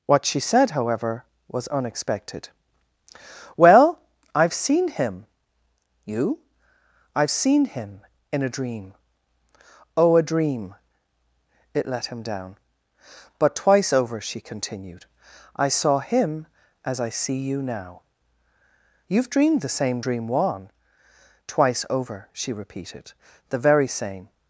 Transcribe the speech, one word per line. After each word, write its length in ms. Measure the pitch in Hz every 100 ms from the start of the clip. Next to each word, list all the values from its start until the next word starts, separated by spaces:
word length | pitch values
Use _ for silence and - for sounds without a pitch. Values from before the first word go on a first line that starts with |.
What 200 | - 143
she 140 | - 143
said 320 | - 240 262
however 540 | 147 117 113 113 117 _ _ _
was 200 | 127 117
unexpected. 840 | 139 123 - - 104 - - - _ _ _ _ _ _ - - - -
"Well, 440 | - 170 208 311 330 _ _ _
I've 200 | - 170
seen 340 | - - 311 359
him." 380 | - 120 92 110 _ _ _ _ _ _ _
"You?" 340 | - 107 165 320 _ _ _ _ _ _ _
"I've 160 | 139 147
seen 360 | - 262 294 269
him 360 | 127 104 101 _ _ _
in 100 | 143
a 80 | 135
dream." 440 | 131 127 113 95 _ _ _ _ _ _ _ - - _ -
"Oh 180 | 170 165
a 60 |
'dream'!" 540 | 156 160 156 127 95 - _ _ _ _ _ _ _ _ _
It 120 | 147 135
let 200 | 123 -
him 160 | 120
down. 360 | 113 101 92 101 _ _ _ _ - - - _
"But 180 | 151 -
twice 360 | - 202 190
over," 280 | 135 117 113
she 200 | - 113
continued. 680 | - 107 - 101 95 87 - _ - - - -
"I 120 | 139
saw 320 | - 151 139
him 460 | - 247 180 156 156 _ _ _
as 160 | 135 127
I 100 | 117
see 280 | - - 131
you 240 | 135 139
now." 400 | 131 110 92 90 _ _ _ _ _ _ _ _ _ _ _
"You've 220 | 196 254
dreamed 320 | 277 302 302
the 60 | 139
same 340 | - 135 123
dream?" 280 | 127 120 113
juan 420 | 131 185 98 95 _ _ _ _ _ _ _ -
"Twice 380 | - 135 120 -
over," 380 | 131 123 101 -
she 200 | - -
repeated. 640 | 107 101 98 85 - - _ _ _ _
"The 80 | 127
very 300 | 147 147 131
same." 420 | - 104 95 92 _